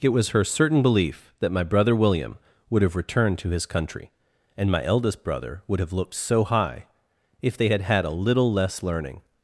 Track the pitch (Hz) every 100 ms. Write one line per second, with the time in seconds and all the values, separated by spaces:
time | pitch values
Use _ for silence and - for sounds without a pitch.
0 | 135 120 107 110 98 - 156 156 127 107
1 | 80 - _ _ 92 92 82 101 107 113
2 | 107 87 58 - _ _ _ 110 98 90
3 | - 123 110 90 92 85 - - 78 -
4 | - _ _ _ _ - 98 90 65 117
5 | 117 - - 67 60 87 - 95 85 92
6 | 90 - - 117 107 113 85 60 - _
7 | _ _ _ _ 127 - 110 107 92 101
8 | 80 82 104 123 123 101 95 - 90 82
9 | 69 85 _ _